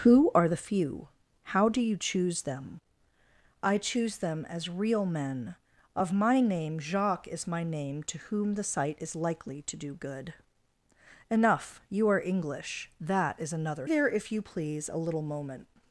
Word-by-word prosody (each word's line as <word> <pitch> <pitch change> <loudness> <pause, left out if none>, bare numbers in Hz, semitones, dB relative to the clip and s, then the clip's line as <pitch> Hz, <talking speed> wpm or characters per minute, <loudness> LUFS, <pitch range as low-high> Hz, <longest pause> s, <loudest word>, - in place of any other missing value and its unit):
"Who 245 +6 +10
are 170 -1 +7
the 175 - +1
few? 185 -6 -2 0.4
How 205 +4 +7
do 230 - +1
you 225 -3 +2
choose 180 -1 0
them?" 135 -1 -8 0.8
"I 195 +1 +4
choose 225 +1 -1
them 160 -4 -3
as 170 0 -5
real 205 +4 +1
men, 140 -2 -4 0.4
of 185 -1 +1
my 225 +7 +5
name 165 -9 +1
Jacques 185 +4 0
is 170 - -6
my 170 -2 -3
name 150 -3 -4
to 165 - -5
whom 205 +3 -2
the 210 - -3
sight 150 -5 -1
is 160 +1 -7
likely 160 -3 -4
to 145 - -6
do 145 -1 -8
good. 140 +3 -10 1.0
Enough; 225 -1 +3
you 210 +2 +3
are 195 - +6
English; 180 -6 -4
that 185 +2 0
is 160 0 -5
another 155 -2 -4
there, 295 -4 +4
if 215 +1 -2
you 215 -1 -2
please, 150 -5 -5
a 160 - -4
little 165 -1 -2
moment." 145 -3 -7
170 Hz, 170 wpm, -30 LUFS, 155-205 Hz, 1.0 s, Who